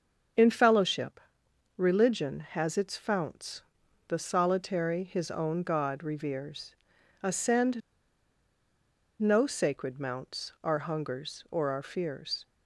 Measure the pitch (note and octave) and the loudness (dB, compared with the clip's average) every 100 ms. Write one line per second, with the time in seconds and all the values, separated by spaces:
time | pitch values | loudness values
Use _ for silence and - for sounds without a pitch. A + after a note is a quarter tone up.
0 | _ _ _ - A#3 - A#3 A3 F#3 - | _ _ _ 6 6 8 6 6 4 -2
1 | C3 - _ _ _ _ _ - F3+ F#3+ | -6 -10 _ _ _ _ _ 0 2 6
2 | A#3+ G#3+ C#3+ C#3+ D#3 E3+ D#3+ G3+ F#3+ - | 4 4 -4 -6 -8 -2 -2 -2 -4 -6
3 | - G3+ D3 - - - _ _ _ _ | -2 -2 -2 -8 -14 -14 _ _ _ _
4 | - E3 - F#3 F3 F#3 F#3 F3+ E3 E3+ | -6 -6 0 2 2 2 0 -2 0 -2
5 | F#3 F#3+ D#3+ - D#3+ E3+ F3+ D#3+ C#3 C#3 | -2 -4 -4 -4 -2 -2 0 0 0 -4
6 | D#3 D3+ D3+ C3+ C#3+ D3 - _ _ _ | -6 -4 -4 -6 -8 -14 -16 _ _ _
7 | _ _ F#3+ F3+ - A#3+ B3 B3 - _ | _ _ -4 -2 2 4 2 0 -10 _
8 | _ _ _ _ _ _ _ _ _ _ | _ _ _ _ _ _ _ _ _ _
9 | _ _ G#3 G#3 C#4 - D#3 C#3 C3 C3 | _ _ 4 4 2 0 -2 0 -8 -6
10 | C3+ B2+ - - - _ E3 D3+ D3 D#3 | -6 -6 -8 -12 -12 _ -2 -2 -2 -4
11 | C#3+ B2+ D3+ - - E3+ C#3+ C3+ - F#3+ | -4 -6 -8 -14 -6 -2 -2 -4 -6 -6
12 | E3+ C3+ - - - _ | -6 -6 -8 -10 -10 _